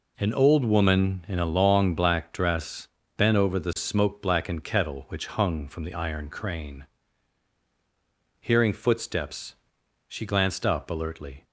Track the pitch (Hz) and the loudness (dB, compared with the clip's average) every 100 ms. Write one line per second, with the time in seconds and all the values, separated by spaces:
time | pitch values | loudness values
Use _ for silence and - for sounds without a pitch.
0 | _ - 104 120 139 151 120 107 98 95 | _ -2 -2 4 4 4 4 4 6 4
1 | 95 95 87 90 82 85 98 98 98 85 | 2 -2 -4 -2 0 2 4 4 2 2
2 | 87 85 - - 87 82 - - - _ | 2 0 -4 -2 0 0 -6 -14 -18 _
3 | _ - 107 107 98 92 85 - - 101 | _ 0 2 4 2 0 -4 -6 -2 0
4 | 101 - 95 87 - 85 - 107 78 69 | 0 0 0 0 0 -6 -2 -2 -2 -6
5 | - 80 - - 98 80 71 - 82 82 | -10 -10 -8 -2 0 0 -6 -8 -8 -6
6 | 82 78 73 - 104 82 73 69 71 _ | -6 -6 -10 -8 -6 -6 -8 -14 -18 _
7 | _ _ _ _ _ _ _ _ _ _ | _ _ _ _ _ _ _ _ _ _
8 | _ _ _ _ - 117 113 - - 117 | _ _ _ _ 0 2 4 2 0 0
9 | - 85 73 - - _ _ _ _ _ | -2 -4 -4 -10 -14 _ _ _ _ _
10 | _ - 104 98 95 - 110 76 - 82 | _ -10 -2 0 0 0 -2 -2 -4 -4
11 | 80 80 71 69 _ | -4 -8 -12 -14 _